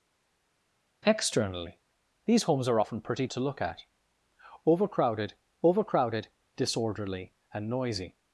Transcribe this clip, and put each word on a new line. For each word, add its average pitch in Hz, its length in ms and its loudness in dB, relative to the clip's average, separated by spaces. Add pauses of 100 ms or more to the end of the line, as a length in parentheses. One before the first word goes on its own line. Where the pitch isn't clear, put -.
(1040)
Externally, 95 720 0 (440)
these 226 200 4
homes 135 220 0
are 117 140 4
often 107 240 0
pretty 127 280 -4
to - 120 -6
look 135 200 -4
at 85 220 -6 (800)
overcrowded 139 720 2 (280)
overcrowded, 156 680 2 (280)
disorderly, 104 760 -4 (220)
and 107 160 -6
noisy. 120 460 -4 (160)